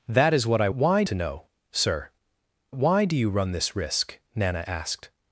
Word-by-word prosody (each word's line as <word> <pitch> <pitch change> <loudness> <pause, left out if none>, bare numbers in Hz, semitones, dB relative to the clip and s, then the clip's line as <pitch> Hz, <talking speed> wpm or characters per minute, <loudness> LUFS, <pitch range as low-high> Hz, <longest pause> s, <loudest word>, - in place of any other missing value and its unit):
"That 130 +7 +5
is 130 -7 +3
what 115 -1 +3
I 100 - +3
why 180 +10 +3
to - - -3
know, 85 -3 -5 0.3
sir." - - 0 0.6
"Why 180 +10 +3
do 165 -6 0
you 115 -4 +1
run 95 -2 -1
this 85 - -1
risk?" - - -1 0.2
Nana 90 -5 -2
asked. 90 -3 -6
115 Hz, 180 wpm, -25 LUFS, 90-155 Hz, 0.6 s, That